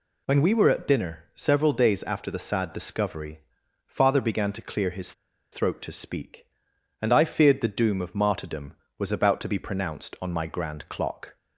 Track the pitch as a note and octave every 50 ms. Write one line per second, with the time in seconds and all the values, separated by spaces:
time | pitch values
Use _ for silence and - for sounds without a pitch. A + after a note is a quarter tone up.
0 | _ _ _ _ _ - C#3+ C#3+ C#3+ F#3 A3+ A3+ G3 C#3+ - - - - C#3 A#2+
1 | F#2+ E2 D#2+ - - _ _ - - - C#3+ C#3+ D3+ D3+ C3 A2+ B2 A2+ G2+ F2+
2 | - - G#2 - - G2+ E2+ F#2 - - G#2+ F#2+ F#2 E2+ - A2 - - - -
3 | G#2 F#2+ - D#2+ D#2 D#2 D2+ - _ _ _ _ _ _ _ _ _ _ - -
4 | C3+ C3+ C3 C#3 G#2+ A2+ G2 A2 G#2 G2+ G2 - - - - A2 G2 F#2 F2 F#2+
5 | F2+ - - _ _ _ _ _ _ _ - - - F#2 E2+ - - - D#2+ -
6 | - - - D#2+ - _ - - _ _ _ _ _ _ _ _ _ _ _ _
7 | - A2+ A#2 C3 E3 D#3+ - - D#3 C#3+ C3+ C3+ - A2 - - A#2 A2 G2+ F#2+
8 | F2+ E2+ - G2 G#2 G#2 G2 - - E2+ E2 D2 C#2+ C#2+ - _ _ _ _ _
9 | G2+ F2+ G#2+ F#2+ G#2+ G2+ F#2+ - - F#2 G2+ F#2+ - - G2+ F#2+ F#2+ E2+ D#2 -
10 | - - - - F#2 F2+ F2 E2 D#2+ E2 - F2+ E2 D#2 D2+ D2+ - _ - -
11 | E2+ - - - - - - _ _ _ _